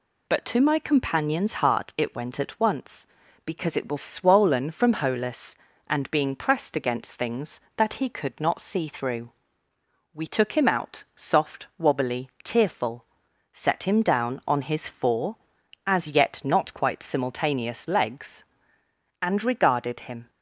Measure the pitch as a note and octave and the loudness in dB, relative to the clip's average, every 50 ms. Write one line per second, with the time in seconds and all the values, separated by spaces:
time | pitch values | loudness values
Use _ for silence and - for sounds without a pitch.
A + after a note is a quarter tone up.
0 | _ _ _ _ _ _ F3 - _ - - A#3+ C4+ D4 D4+ D#4 _ - D4+ B3+ | _ _ _ _ _ _ -2 -2 _ -2 2 2 4 4 2 0 _ 2 2 2
1 | - - - D#3+ D3+ D3+ D3+ E3+ G3 G#3+ - - - C3+ A#2 G#2+ - - - - | 2 2 -2 0 0 0 0 0 0 -2 0 2 2 2 2 2 -2 -6 -4 -4
2 | - - _ B2+ A#2+ B2 - - C#3 - - _ A3+ A3 E3 B2+ - - - - | -4 -4 _ -8 -8 -6 -4 -4 -6 -6 -2 _ 0 0 0 -2 -6 -8 -10 -10
3 | - _ _ _ _ _ _ _ _ - D#3+ - - E3+ - - - - D3 C#3+ | -10 _ _ _ _ _ _ _ _ -8 -8 -2 -4 -2 -2 -2 -4 -4 -4 -2
4 | - - - - - F3+ F#3 G#3 G#3 F3+ C#3 B2 C3 D#3 D#3+ - A#3+ A#3+ A3+ - | -2 -2 -2 2 4 6 6 6 6 4 4 2 0 -4 -2 2 2 2 2 2
5 | D3+ C3 B2+ A#2+ B2 B2 A#2+ - - - - _ _ _ _ _ _ - D3+ C#3+ | 0 -2 -2 -2 -4 -6 -6 -6 -8 -8 -10 _ _ _ _ _ _ -4 -2 -2
6 | C3+ - - D3+ C#3 C#3 C3+ _ - - C#4 B3+ - - - D3+ - B2 A#2+ A#2+ | -2 0 0 0 0 0 -4 _ 0 0 0 2 0 -2 -2 -2 -2 -2 -2 -2
7 | - - - - B2 A#2 A#2 B2+ D3+ - - - _ _ _ - A3 G#3+ - - | -4 -6 -4 -4 -6 -4 -4 -6 -6 -6 -6 -8 _ _ _ 0 0 0 2 -4
8 | C4+ B3 _ - - C3+ - - D3+ E3 - - - - - F#3 D#3+ D3 - - | -6 -6 _ -6 -6 -6 -4 0 -2 -2 0 -2 -4 -4 -2 -2 -4 -4 -6 -4
9 | C3+ C3 A#2+ A#2 A#2 A#2+ _ _ _ _ _ _ _ _ _ _ _ _ _ _ | -4 -2 -2 -4 -6 -12 _ _ _ _ _ _ _ _ _ _ _ _ _ _
10 | _ _ _ D3+ D#3+ - - - G#3+ - - - D4 G3 B2+ A#2 - _ - - | _ _ _ -10 -8 -2 2 0 0 2 2 2 2 2 0 0 -4 _ -12 -18
11 | - _ _ - - - - D3+ D#3 - - - - _ _ _ E3 D3+ C#3 C3+ | -18 _ _ -12 -2 2 2 2 2 2 -12 -18 -20 _ _ _ 2 2 4 4
12 | C3 B2 B2 B2+ C3 - _ _ - - - A#3 A3 F3 - - B2+ A#2 A#2 A#2+ | 0 -2 -2 -4 -6 -10 _ _ -6 2 4 4 4 4 0 -4 -4 -4 -4 -8
13 | _ _ _ _ _ _ _ _ _ _ _ - - D3 - - - F#3 G3+ A3 | _ _ _ _ _ _ _ _ _ _ _ -2 0 0 0 0 0 2 2 4
14 | G#3+ F#3 C#3+ A#2+ A#2+ A#2+ C3 - _ - D3 C#3+ C3 D3+ D#3 D3+ - - - _ | 4 4 2 2 2 -2 -4 -6 _ -2 0 0 0 -2 -4 -4 -4 -6 -6 _
15 | - B2 A#2 A2+ C3+ G3 A3+ _ _ _ _ _ _ _ - _ _ G3 F#3+ F3+ | 0 2 2 2 -2 -4 -6 _ _ _ _ _ _ _ -20 _ _ 0 0 0
16 | - D#3 C#3 D3 C#3 - - - - C#3 D#3 F#3+ - - - - C#3+ C3 - _ | 0 2 4 4 4 4 0 -6 -2 2 2 2 0 -2 -6 -2 -2 -2 0 _
17 | - - - C3+ B2+ B2+ - - - D3+ C#3+ B2+ A#2 A#2 A#2+ - - - F3+ G3+ | -2 -2 0 -2 -2 -4 -4 -2 -2 0 0 -2 -4 -4 -4 -6 -4 0 0 0
18 | A#2+ A2 B2 C#3+ - - - - - _ _ _ _ _ _ _ _ _ _ _ | 0 0 -4 -8 -6 -6 -6 -6 -8 _ _ _ _ _ _ _ _ _ _ _
19 | _ _ _ _ F3+ F3+ G3 G#3 G#3+ A#3+ B3+ - F#3 C#3+ B2 A#2+ - B2 A#2+ - | _ _ _ _ -4 -2 -2 0 0 -2 0 4 4 4 4 2 -2 -6 -8 -8
20 | - - B2 A#2 A#2 _ _ _ | -12 -12 -12 -12 -12 _ _ _